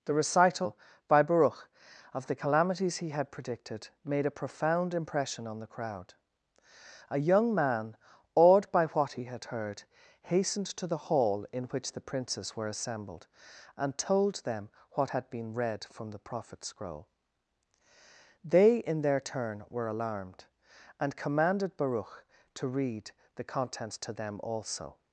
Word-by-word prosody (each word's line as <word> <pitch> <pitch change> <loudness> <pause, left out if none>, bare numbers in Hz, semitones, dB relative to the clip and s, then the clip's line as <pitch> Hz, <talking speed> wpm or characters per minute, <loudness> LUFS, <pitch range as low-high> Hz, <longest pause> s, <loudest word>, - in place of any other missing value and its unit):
The 150 - 0
recital 180 +4 +4 0.3
by 150 -1 +9
Baruch 170 +2 +3 0.4
of 130 0 -6
the 145 - -2
calamities 170 +6 +2
he 170 - -5
had 145 -2 -3
predicted 120 -6 -9
made 145 0 -1
a 145 -1 -2
profound 165 +6 0
impression 145 -7 -3
on 110 -1 -8
the 110 0 -12
crowd. 105 -6 -9 1.0
A 140 - 0
young 195 +10 +5
man, 120 - +1 0.4
awed 180 +5 +9
by 175 -4 +5
what 145 -2 0
he 125 -1 -8
had 120 -2 -10
heard, 105 -4 -7 0.4
hastened 190 +3 +1
to 185 0 -6
the 170 -4 -5
hall 100 0 +3
in 125 0 -5
which 130 +1 -5
the - - -10
princes 120 -7 -5
were 110 -1 -4
assembled, 105 -4 -7 0.5
and 140 -1 -2
told 195 +4 +1
them 110 -4 -6 0.2
what 140 -2 0
had 130 -1 -4
been 115 -3 -8
read 115 -2 -3
from 110 -2 -12
the 105 - -14
prophet's - - -9
scroll. 75 - -11 1.4
They 190 +9 +8
in 160 -8 -2
their 140 -2 +3
turn 115 -6 -6
were 120 -2 -4
alarmed, 110 -4 -6 0.5
and 140 -2 -2
commanded 170 +6 +1
Baruch 135 -5 -3 0.3
to 140 - -4
read 125 -5 -4 0.2
the - - -9
contents - - -5
to - - -7
them 105 -2 -8
also. 110 -3 -6
135 Hz, 150 wpm, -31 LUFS, 110-165 Hz, 1.4 s, by